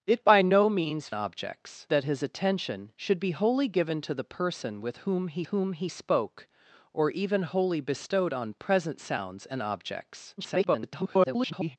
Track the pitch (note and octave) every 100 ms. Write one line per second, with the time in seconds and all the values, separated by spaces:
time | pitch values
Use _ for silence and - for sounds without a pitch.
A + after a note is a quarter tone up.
0 | - A3+ - G#3 F#3 G3 G#3+ G3 D#3+ D3+
1 | - G#2+ G2+ - - - - - - D3
2 | C3+ C#3 C#3 - G3 G3 - G2+ G#2 _
3 | - F#3+ F#3+ D3+ G#3+ B3+ C#4 F3+ D#3+ D#3
4 | D3 C3 B2 - F3+ - B2 G#2 A#2 -
5 | G3 F3+ F#3 D3+ E3 G#3 F#3+ E3 F3+ -
6 | - D3+ G#2+ - - _ _ - _ -
7 | D3+ E3+ G3 G3+ E3+ F#3+ F#3 E3 C3+ C#3
8 | - G3 F3+ C3 A2+ - - F#3+ E3 -
9 | - C3+ F#2+ F#2+ - C3 G#2+ G2 - F#2+
10 | - - - - - F#3 G3 C#3 G#2+ C#3+
11 | F#3 F#3+ F#3 A#3+ B3+ - E3